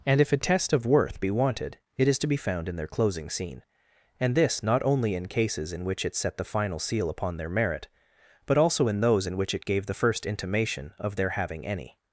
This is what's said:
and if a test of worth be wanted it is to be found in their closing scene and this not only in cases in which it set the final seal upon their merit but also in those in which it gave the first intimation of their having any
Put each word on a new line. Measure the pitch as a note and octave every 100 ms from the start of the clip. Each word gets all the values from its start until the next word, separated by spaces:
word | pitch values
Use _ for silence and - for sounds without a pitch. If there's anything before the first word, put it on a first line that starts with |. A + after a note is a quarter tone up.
and | - C#3
if | D3
a | C#3
test | - F3+ -
of | C#3
worth | A#2 C#3 D#2 -
be | F#2+
wanted | G#2+ C3+ A#2 D2 - _
it | - C3
is | C3+
to | D3+
be | C#3+
found | - F2+ E2
in |
their | E2+ D#2
closing | - A2 E2+ D2
scene | - F2+ B1+ _ _ _ _ _ _
and | B2+
this | C3 D#3 -
not | A2 B2
only | C3+ C#3 A2+
in | F2+ F2+
cases | A#2 A2 - D#2
in | E2+
which | F#2 F#2+
it | F2
set | - F#2+ -
the |
final | - G#2+ G#2 D#2+
seal | - A2+ E2+
upon | - F2+ E2
their | D#2+
merit | G2 G#2 D2+ - _ _ _ _ _ -
but | C#3
also | E3 - B2
in | G#2
those | A#2 G#2+ F#2+
in | F#2
which | G2
it | G2
gave | - G2
the | G2
first | F#2+ A#2+ G#2+
intimation | - G#2 F#2 G#2+ A2 - D2 -
of | G#2 G2
their | F#2+
having | - F2 D#2+ -
any | F#2+ B1 _ _